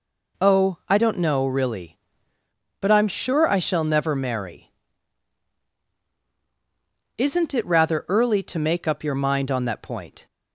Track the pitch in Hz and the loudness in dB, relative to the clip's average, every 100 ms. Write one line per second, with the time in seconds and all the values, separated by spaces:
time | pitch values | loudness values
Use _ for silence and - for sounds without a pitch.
0 | _ _ _ _ 196 190 190 180 _ 202 | _ _ _ _ 2 4 2 -2 _ 0
1 | 226 - 165 139 135 131 131 104 85 _ | 2 0 0 2 0 0 -2 -4 -8 _
2 | _ _ _ _ _ _ _ _ 196 208 | _ _ _ _ _ _ _ _ 2 4
3 | 208 - - 277 320 190 - 175 156 151 | 2 -2 -2 0 2 0 0 -2 0 0
4 | 156 139 131 113 92 78 _ _ _ _ | 0 -2 -2 -4 -6 -12 _ _ _ _
5 | _ _ _ _ _ _ _ _ _ _ | _ _ _ _ _ _ _ _ _ _
6 | _ _ _ _ _ _ _ _ _ _ | _ _ _ _ _ _ _ _ _ _
7 | _ - 277 349 339 262 - 165 160 156 | _ -4 -2 0 -2 -2 2 2 2 0
8 | - 202 240 208 190 165 151 170 - 151 | 0 0 2 0 -2 -2 -2 0 -2 -4
9 | 151 139 139 139 135 131 123 110 - 113 | -2 -2 0 0 0 -2 -2 -6 -8 -10
10 | 82 - - _ _ | -10 -18 -20 _ _